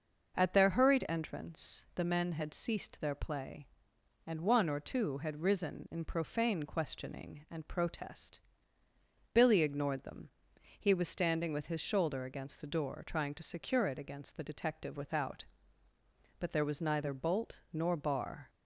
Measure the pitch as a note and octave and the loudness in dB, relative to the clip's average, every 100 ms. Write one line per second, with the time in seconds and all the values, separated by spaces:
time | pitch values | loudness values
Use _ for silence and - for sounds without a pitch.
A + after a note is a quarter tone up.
0 | _ _ _ - F#3 G3 G3 F3 C4 C#4 | _ _ _ 0 4 6 6 6 6 6
1 | - E3 D#3 - E3 D#3+ - - - - | 2 -2 -4 -8 -8 -6 -4 -4 -4 -2
2 | F3 F3 F3 D#3+ D#3 - - A3 - - | 0 2 0 -2 -4 -4 -2 -2 -4 -4
3 | D3+ C#3+ - D3 C3+ D3+ C#3+ _ _ _ | -4 -2 -2 -2 -4 -10 -16 _ _ _
4 | _ _ - D#3+ F3 A#3+ E3+ D3 - B3+ | _ _ -8 -2 4 4 4 0 -2 0
5 | F#3 C3+ D#3 D3 F3 G3+ D#3+ - - E3 | 0 -2 -4 -2 0 0 -2 -8 -8 -6
6 | D#3+ E3 D#3+ - A#3 F#3 D3 - D3+ - | -2 -2 -2 0 0 0 -2 -2 -4 -6
7 | C#3 C#3 - D3+ D3+ E3 - - F3 - | -8 -8 -10 -14 -12 -12 -6 -2 -2 -2
8 | - - - - _ _ _ _ _ _ | -8 -8 -8 -10 _ _ _ _ _ _
9 | _ _ _ A#3 B3 G3+ D3+ C#3+ C#3+ C3+ | _ _ _ 6 8 8 4 2 0 -2
10 | - - - _ _ _ - - G3+ F#3 | -6 -12 -14 _ _ _ -20 -2 2 2
11 | F3 - E3+ E3 E3 D3+ - E3 - G#3 | 2 2 2 2 0 -4 -4 -4 0 2
12 | D#3+ C3+ C3 C#3 C3+ - D3 E3 C#3 - | 2 0 -4 -6 -8 -10 -4 -2 -2 -6
13 | - D#3+ C#3+ D3 - E3+ - B3+ F3+ C3+ | -4 -2 -2 -4 -6 -6 0 2 2 -2
14 | C#3 C#3+ C#3 - D3 - E3 - C#3 C#3+ | -6 -8 -8 -8 -8 -2 -4 -4 -8 -6
15 | C#3+ D#3 C3+ - - - _ _ _ _ | -2 -2 -2 -6 -16 -20 _ _ _ _
16 | _ _ _ _ E3 D#3 D3 C#3+ D#3+ D3+ | _ _ _ _ -2 0 0 0 0 0
17 | C#3+ C3+ D#3+ G3 - - _ D#3 E3+ E3 | 0 -2 0 0 -2 -12 _ -2 0 0
18 | D3 C3+ G2 - C3+ _ | 0 0 -2 -8 -14 _